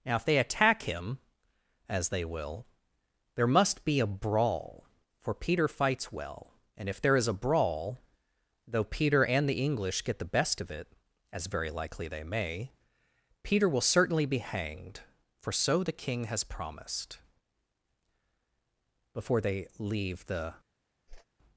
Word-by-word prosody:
Now, 120 -2 +1
if 115 0 -2
they 155 - +5
attack 215 - +5
him, 95 +10 -5 0.7
as 90 -2 -1
they 90 -3 -2
will, 80 -2 -8 0.7
there 120 - +3
must 190 +10 +5
be 150 -3 +3
a 115 - +3
brawl, 110 +3 -1 0.3
for - - -4
Peter 170 -3 +1
fights 135 -3 -1
well, - - -11 0.2
and 100 - -7
if 100 +1 -6
there 135 -1 +6
is 125 -4 +3
a 115 - +1
brawl, 125 - 0 0.7
though 110 -2 0
Peter 145 +5 +3
and 135 +4 +3
the 135 -2 0
English 105 -10 -1
get - - -3
the - - -6
best - - +1
of - - -8
it, - - -10 0.4
as - - -5
very - - -3
likely - - -7
they 75 0 -9
may, 105 +5 -4 0.7
Peter 205 0 +4
will 125 -8 +1
certainly 170 -4 +5
be 135 -1 0
hanged, 80 -9 -7 0.4
for - - -6
so 175 +3 +3
the 165 - -2
King 130 -6 -5
has 110 -1 -1
promised." - - -8 2.0
"Before 115 -3 0
they 95 -2 -2
leave 100 -3 -4
the 80 0 -5
120 Hz, 145 wpm, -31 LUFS, 95-145 Hz, 2.0 s, there